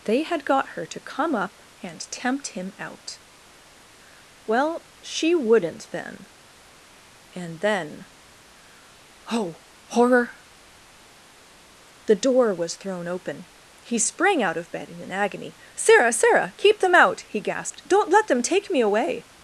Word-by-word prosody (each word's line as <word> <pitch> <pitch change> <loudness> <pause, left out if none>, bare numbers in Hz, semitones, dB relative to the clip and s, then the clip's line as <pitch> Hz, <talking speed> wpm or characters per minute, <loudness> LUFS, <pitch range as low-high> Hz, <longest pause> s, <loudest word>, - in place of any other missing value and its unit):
They 240 +8 0
had 325 -1 -5
got 275 -2 +1
her - - -10
to - - -12
come - - -4
up - - -6 0.2
and - - -12
tempt 270 +3 -4
him 190 0 -11
out. - - -13 1.3
Well, 280 +9 -1 0.2
she 335 +1 0
wouldn't, 230 -8 +1
then! - - -12 1.1
And 170 -3 -12
then 205 -6 -3 1.3
oh! 205 -8 -4 0.3
horror! 245 0 +2 1.7
the 220 - +6
door 250 0 +2
was 170 -1 -5
thrown 180 -3 -10
open. 180 +1 -9 0.4
He 235 -2 -4
sprang 345 - +2
out 165 0 -1
of 165 0 -9
bed 145 - -11
in 170 +1 -17
an - - -14
agony. 200 +2 -5 0.2
'Sarah! 445 -2 +6
Sarah! 470 -2 +3
keep 425 0 +4
them 370 -2 +4
out,' 330 - +7
he - - -8
gasped. - - -7
'Don't 390 +1 +2
let 425 +2 +6
them 280 - +1
take 370 +11 -1
me 300 -9 +1
away!' 215 0 0
240 Hz, 140 wpm, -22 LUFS, -, 1.7 s, out